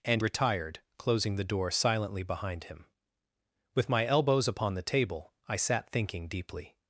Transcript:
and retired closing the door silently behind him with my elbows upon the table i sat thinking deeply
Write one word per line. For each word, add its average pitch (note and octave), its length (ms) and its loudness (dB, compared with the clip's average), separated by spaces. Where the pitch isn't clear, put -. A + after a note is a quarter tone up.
and A#2 180 2
retired G#2+ 640 0
closing A2 380 2
the G2 80 -2
door F#2 260 -2
silently G#2 520 0
behind F#2 420 -6
him D#2+ 220 -16
with B2+ 140 0
my A#2 180 4
elbows C3+ 420 4
upon G2+ 260 0
the F2+ 80 -4
table F2+ 500 -2
i G#2+ 80 -2
sat - 340 -2
thinking F#2+ 380 -2
deeply - 480 -8